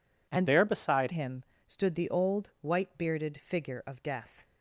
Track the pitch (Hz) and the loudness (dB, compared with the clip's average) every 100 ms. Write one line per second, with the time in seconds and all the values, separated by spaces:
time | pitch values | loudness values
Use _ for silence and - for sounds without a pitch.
0 | _ _ _ 180 180 147 208 214 - 135 | _ _ _ 2 6 6 6 2 2 2
1 | 131 170 131 131 - _ _ - 190 170 | 2 -2 -4 -6 -12 _ _ -2 0 0
2 | 175 180 185 202 202 _ 147 175 190 - | -2 0 2 0 -6 _ -2 -2 -2 -4
3 | 165 160 151 143 - 175 139 123 - 127 | -4 -2 -4 -8 -4 -4 -4 -10 -10 -8
4 | 147 127 - - - _ | -6 -6 -8 -20 -20 _